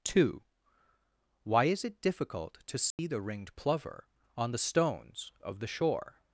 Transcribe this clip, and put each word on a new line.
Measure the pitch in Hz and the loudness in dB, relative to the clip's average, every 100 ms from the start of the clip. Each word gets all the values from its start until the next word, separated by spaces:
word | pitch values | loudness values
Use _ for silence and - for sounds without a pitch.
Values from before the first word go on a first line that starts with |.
Two, | - 196 127 - _ _ _ _ _ _ _ _ _ _ | 2 4 4 2 _ _ _ _ _ _ _ _ _ _
Why | 107 110 | 2 4
is | 143 196 | 4 2
it | 240 - | -4 -2
difficult | 190 - - 92 80 - - | -2 0 -6 -6 -8 -12 -8
to | 131 | -2
see | - - 165 | -2 -2 -4
the | 120 | -4
Ringed | 101 104 95 | -4 -8 -10
Plover | - 139 156 - - _ _ _ - | -4 0 0 -4 -14 _ _ _ -4
on | 120 | -2
the | 117 | -2
stones | - 165 165 - 57 - - _ | 2 4 2 0 -10 -14 -14 _
of | - 98 | -8 -6
the | 113 | -8
shore? | - 165 101 - _ _ | 0 2 2 -4 _ _